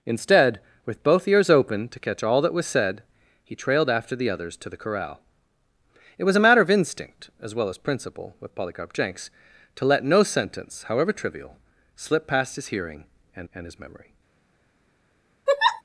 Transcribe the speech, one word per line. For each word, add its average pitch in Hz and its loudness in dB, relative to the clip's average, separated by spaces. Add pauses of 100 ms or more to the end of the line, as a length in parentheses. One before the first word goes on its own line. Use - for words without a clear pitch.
Instead, 123 4 (260)
with - -10
both 175 4
ears 202 4
open 120 4
to - -18
catch - -6
all 117 2
that 165 -2
was 170 -4
said, 101 -2 (400)
he - -14
trailed 143 0
after 117 -2
the 123 -2
others 85 -6
to - -14
the 87 -14
corral. 92 -8 (960)
It - -6
was 185 2
a 208 6
matter 226 8
of 170 2
instinct, - -2 (120)
as 107 -10
well 113 -2
as 90 -8
principle, 95 -8
with - -16
Polycarp 87 -10
Jenks, 104 -6 (460)
to - -6
let 139 2
no 170 4
sentence, - -4
however 151 -2
trivial, - -10 (380)
slip - -4
past 131 -2
his 139 -12
hearing 82 -8 (300)
and 87 -14
and 87 -14
his 85 -16
memory. - -20 (1700)